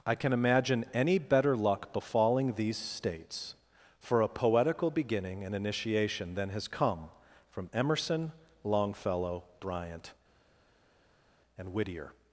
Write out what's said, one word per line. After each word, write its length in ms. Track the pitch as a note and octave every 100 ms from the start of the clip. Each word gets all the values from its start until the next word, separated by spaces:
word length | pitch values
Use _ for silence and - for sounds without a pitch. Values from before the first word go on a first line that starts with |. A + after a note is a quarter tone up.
I 100 | -
can 180 | A#2 C#3
imagine 520 | B2 B2 B2+ B2+ A#2+ A2+
any 260 | A#2+ C#3 F#3+
better 360 | C3+ C3+ C#3+
luck 380 | B2 G#2 G2 -
befalling 600 | A2 - A#2 A2 B2+ C3+
these 240 | A2 A2 A2+
States 760 | - - G#2 E2 E2+ - - - _ _ - _
for 220 | - A#2+
a 60 | G#2+
poetical 640 | - A#2+ A#2 C3+ E3 E3+
beginning 540 | D#3 B2+ G#2+ F#2 F#2
and 100 | G2
initiation 800 | G2+ G#2 G#2 A2+ G#2+ G#2+ - F2+
than 140 | F2+ G2
has 180 | G#2 -
come 420 | - C3+ E2+ D#2+ - - - _
from 200 | - F2+
Emerson, 580 | A2+ C#3 D#3 - D#3+ D#3+ - - _
Longfellow, 800 | G#2 G#2 G2+ G2+ G#2 F2+ F2+ F2+ - -
Bryant, 540 | F#2+ F2+ E2+ E2 - - _ _ _ _ _ _ _ _ _ _ _ _ _ -
and 160 | F#2
Whittier. 420 | F#2+ G2+ E2+ C2+ - _